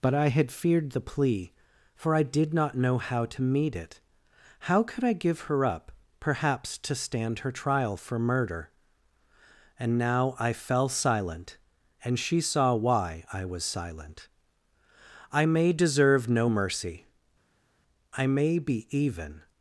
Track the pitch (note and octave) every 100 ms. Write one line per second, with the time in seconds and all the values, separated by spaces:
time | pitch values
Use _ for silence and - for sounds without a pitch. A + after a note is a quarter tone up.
0 | C3 C#3+ D3 C3 C3+ - E3+ E3+ D3 B2+
1 | - - C#3 G#2 F2 _ _ _ _ _
2 | E3 D#3 C#3 C#3+ D#3 E3 D3+ C3 B2+ B2+
3 | - A#2+ A#2 - B2+ C#3 D3+ F#2 D#2+ -
4 | _ _ _ _ - _ - F#3 A3+ -
5 | B3 F#3+ E3+ D#3+ - C#3+ C3 E2 - -
6 | _ _ - C3+ D3+ B2+ - - - C3+
7 | - A#2+ A2+ A2+ C3+ B2+ C#3+ C#3 A#2 F#2+
8 | - A#2 A#2 B2+ A2 E2 D#2 _ _ _
9 | _ _ _ _ - - _ _ A#2+ A#2+
10 | A#2+ B2 C3 - A#2 A#2 - B2+ C3+ -
11 | C3 A2 F2+ E2 F2 - _ _ _ _
12 | B2 B2 - E3+ D#3 D#3 C3 A#2 A#2 A#2
13 | F2 D#2+ - F#2+ F#2 F2+ - G2 E2+ D#2+
14 | D2+ - - _ _ _ _ _ _ _
15 | - - - C#3+ D#3 D#3+ E3+ E3 E3+ C#3
16 | C#3 C#3 A#2 A#2 A#2 G#2+ F#2+ - F2+ E2
17 | _ _ _ _ _ _ _ _ _ _
18 | _ - C3+ C3+ D3+ E3 D3 A#2 - C#3+
19 | C#3+ F2 D#2 D#2 _ _